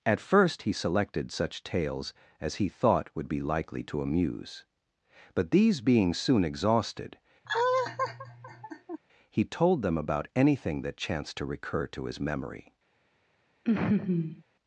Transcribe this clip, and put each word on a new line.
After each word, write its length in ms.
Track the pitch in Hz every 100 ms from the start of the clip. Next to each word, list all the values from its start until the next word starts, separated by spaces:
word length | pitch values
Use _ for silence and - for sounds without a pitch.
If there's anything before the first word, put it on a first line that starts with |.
At 140 | - 104
first 440 | - 196 185 -
he 100 | 110
selected 580 | 92 92 95 101 80 64
such 320 | - 80 -
tales 500 | - 92 73 67 69 - _ _
as 160 | 78
he 140 | - 95
thought 460 | - 120 90 -
would 140 | - 69
be 120 | 76
likely 420 | 69 80 - 64
to 180 | 62 73
amuse, 640 | 69 80 80 55 - - _ _ _ _ _ - -
but 160 | - 85
these 280 | 185 226 160
being 360 | 113 120 90
soon 280 | 82 - 120
exhausted, 760 | 82 71 98 113 101 - - - _ _ - 453 494 508 494 - 508 - 539 - - - 855 - - 339 _ _ _
he 160 | - 104
told 360 | - 170 175
them 140 | 98 80
about 320 | 76 76 76 -
anything 460 | 143 143 92 71
that 160 | 67 -
chanced 400 | - 82 67 -
to 80 | 69
recur 400 | 71 - 76 69
to 160 | -
his 160 | 62 -
memory. 540 | 73 71 65 - - _ _ _ _ _ _ _ _ _ - 190 185 202 - 175 160 - _ _